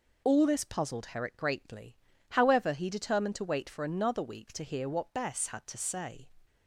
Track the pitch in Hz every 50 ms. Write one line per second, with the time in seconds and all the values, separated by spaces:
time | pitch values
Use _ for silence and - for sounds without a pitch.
0 | _ _ _ _ _ 269 277 285 311 294 294 - - _ - 180 156 - 127 117
1 | - - - 120 123 120 _ - 156 147 139 120 _ - 113 107 110 117 - _
2 | _ _ _ _ _ _ - 254 247 262 269 247 - 160 143 139 175 185 190 208
3 | - - 220 208 202 202 202 - 202 175 156 139 127 - - - 147 147 170 185
4 | 208 233 240 - 156 117 110 110 110 - - - 156 - 156 131 131 135 151 170
5 | 165 _ _ 254 254 190 - - - - - 117 _ - - - - - - 185
6 | 175 127 110 - 131 - - - - _ _ _ _